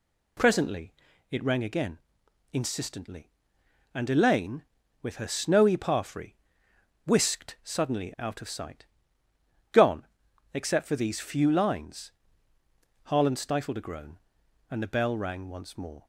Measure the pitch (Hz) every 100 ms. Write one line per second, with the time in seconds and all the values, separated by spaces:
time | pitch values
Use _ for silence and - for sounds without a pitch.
0 | _ _ _ - 240 190 147 95 82 _
1 | _ _ _ 131 131 127 110 165 110 78
2 | _ _ _ _ _ 139 123 - 135 104
3 | 90 90 - _ _ _ _ _ _ 131
4 | 120 135 240 147 90 143 _ _ _ _
5 | 123 - 113 - - 196 214 180 - 135
6 | - - 82 _ _ _ _ _ _ _
7 | - 214 - - - - - - 143 113
8 | 90 - 117 - 113 - 82 - - _
9 | _ _ _ _ _ _ _ 226 151 80
10 | - _ _ _ _ 139 - 160 - 139
11 | 110 110 - 143 147 160 202 98 78 -
12 | - _ _ _ _ _ _ _ _ _
13 | - 147 143 127 - 143 139 110 98 80
14 | 73 82 _ _ _ _ _ 113 107 120
15 | 120 117 95 92 95 90 - - 87 73